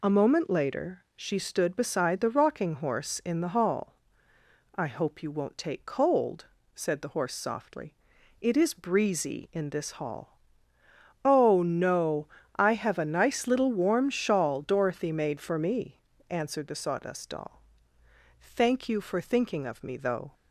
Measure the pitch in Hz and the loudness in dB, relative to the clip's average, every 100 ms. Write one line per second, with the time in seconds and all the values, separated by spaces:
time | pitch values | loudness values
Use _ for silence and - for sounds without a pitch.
0 | 202 202 214 320 320 180 139 - 165 185 | 4 4 4 4 2 0 0 -2 -8 -12
1 | _ _ - 196 - - 175 185 240 196 | _ _ -6 -6 -2 0 0 0 -2 0
2 | 175 185 226 269 302 - 185 143 151 120 | 0 2 0 4 2 2 -4 -2 -2 -4
3 | - - - 165 175 226 214 135 - _ | -4 -8 -6 -4 -2 0 0 -2 -8 _
4 | _ _ _ _ _ _ _ - 156 - | _ _ _ _ _ _ _ -6 -6 -2
5 | 160 - 156 151 139 - 165 135 - - | -4 -4 -10 -8 -8 -8 -10 -10 -8 0
6 | 311 262 123 - - _ _ - - 143 | 2 2 -2 -8 -20 _ _ -8 -6 -4
7 | 143 160 127 - - 117 - - 156 _ | -6 -6 -6 -6 -8 -8 -10 -16 -16 _
8 | _ _ _ _ 233 254 320 - 180 190 | _ _ _ _ 0 2 0 -2 0 2
9 | 214 170 143 113 - 165 147 147 - - | 2 -2 -6 -8 -8 -8 -6 -6 -8 -10
10 | 135 107 - _ _ _ _ _ _ - | -10 -10 -14 _ _ _ _ _ _ -20
11 | - _ 269 269 240 185 175 170 180 180 | -20 _ 4 8 8 6 4 2 4 4
12 | 160 151 151 - _ - 202 226 226 180 | 2 0 -4 -20 _ 2 2 4 0 0
13 | 151 165 240 - - 254 262 214 180 226 | 0 2 2 0 0 2 2 2 2 2
14 | 277 - - 202 156 139 147 202 196 175 | 0 -2 2 4 4 0 0 2 2 0
15 | 170 160 151 147 - 165 165 247 139 _ | -4 -2 -2 -4 -4 -2 0 -2 -6 _
16 | _ _ _ 175 151 - 151 151 156 135 | _ _ _ -6 -4 -6 -8 -8 -6 -6
17 | - 135 - - - - _ _ _ _ | -8 -12 -12 -12 -12 -18 _ _ _ _
18 | _ _ _ _ - - 240 254 - 214 | _ _ _ _ -14 0 2 2 -2 -4
19 | - 180 - 240 240 160 131 110 123 127 | -2 -6 0 0 0 -4 -6 -8 -10 -4
20 | 135 120 135 _ _ | -4 -4 -6 _ _